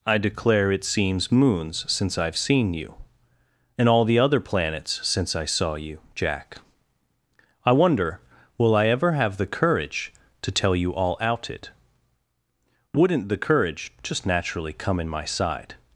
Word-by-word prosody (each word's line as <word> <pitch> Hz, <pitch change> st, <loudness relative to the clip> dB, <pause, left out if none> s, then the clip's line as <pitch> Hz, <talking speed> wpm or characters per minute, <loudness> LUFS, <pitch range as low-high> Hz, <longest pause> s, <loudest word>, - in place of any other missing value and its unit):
"I 110 Hz, -1 st, +4 dB
declare 105 Hz, -1 st, +2 dB
it 95 Hz, 0 st, -1 dB
seems 95 Hz, -2 st, 0 dB
moons 105 Hz, -, +2 dB
since 95 Hz, -2 st, -1 dB
I've 80 Hz, -2 st, -2 dB
seen 125 Hz, -9 st, +2 dB
you." 80 Hz, -2 st, -9 dB, 0.8 s
"And 120 Hz, -1 st, +4 dB
all 115 Hz, 0 st, +6 dB
the 115 Hz, +1 st, +3 dB
other 135 Hz, +3 st, +4 dB
planets 80 Hz, -8 st, -3 dB
since -, -, 0 dB
I -, -, -4 dB
saw 80 Hz, -, 0 dB
you, 75 Hz, 0 st, -11 dB, 0.2 s
Jack. -, -, -4 dB, 1.1 s
I 125 Hz, -, +6 dB
wonder 150 Hz, +2 st, +3 dB, 0.4 s
will 115 Hz, -2 st, +4 dB
I 105 Hz, +1 st, +4 dB
ever 125 Hz, +10 st, +3 dB
have 120 Hz, -11 st, 0 dB
the 100 Hz, -, -1 dB
courage -, -, -1 dB, 0.3 s
to -, -, -4 dB
tell 95 Hz, -2 st, +2 dB
you 90 Hz, 0 st, -1 dB
all 90 Hz, -1 st, -1 dB
out 115 Hz, +1 st, -2 dB
it?" -, -, -12 dB, 1.2 s
"Wouldn't 155 Hz, -, +2 dB
the 105 Hz, -, -1 dB
courage -, -, 0 dB
just -, -, -5 dB
naturally 85 Hz, -3 st, -2 dB
come 95 Hz, -3 st, -3 dB
in 80 Hz, -, -5 dB
my 80 Hz, -1 st, -6 dB
side? -, -, -4 dB
100 Hz, 160 wpm, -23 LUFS, 90-120 Hz, 1.2 s, all